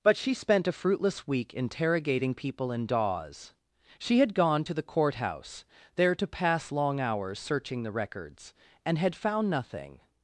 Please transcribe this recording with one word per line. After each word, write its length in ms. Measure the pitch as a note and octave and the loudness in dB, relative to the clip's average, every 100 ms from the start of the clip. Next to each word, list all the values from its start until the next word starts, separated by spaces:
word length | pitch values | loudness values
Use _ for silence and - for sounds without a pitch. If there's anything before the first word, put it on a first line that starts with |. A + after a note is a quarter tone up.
But 140 | G#3+ G#3 | 6 4
she 160 | - | 0
spent 340 | B3+ - G3+ F3+ | -2 4 4 2
a 40 | |
fruitless 560 | - F#3 G3 G3 - - | 0 0 2 0 -2 -2
week 260 | C3+ A#2 | -2 -2
interrogating 800 | - B2+ - D#3+ E3+ D3 C3 C3 | -4 -4 -2 0 0 0 0 0
people 380 | B2 C#3 - B2+ | -2 -6 -4 -4
in 160 | A#2+ A2+ | -2 0
Dawes. 640 | A#2+ G#2+ F2+ D2+ C#2+ - _ _ _ _ - | 0 0 -2 -6 -16 -20 _ _ _ _ -14
She 180 | - A#3+ | 2 4
had 160 | C4 | 4
gone 320 | G3 E3 D3+ | 4 4 4
to 100 | D3+ | 0
the 80 | D#3 | -4
courthouse, 840 | - E3 D3+ B2+ G#2+ D2 - - _ - - - | -2 2 2 0 -4 -4 -12 -18 _ -20 -10 2
there 200 | F3+ F3+ | 2 2
to 120 | G3 | -4
pass 440 | - F3 E3 - | 0 0 0 -2
long 300 | D3 C#3+ C#3 | -2 0 0
hours 360 | B2+ G#2+ F#2+ G2 | -2 -2 -4 -8
searching 460 | - C#3+ - B2 | -2 -2 -2 -6
the 80 | A2+ | -4
records, 640 | G#2+ G2+ G2+ D2+ - - _ _ _ D#3 | -4 -6 -8 -14 -16 -20 _ _ _ -2
and 120 | D#3+ | 0
had 160 | F#3 | 0
found 360 | E3 G#3+ G#3+ G#3+ | 0 -2 0 0
nothing. 500 | D3+ A#2 E2+ C#2 C#2 _ _ | -2 -4 -12 -12 -18 _ _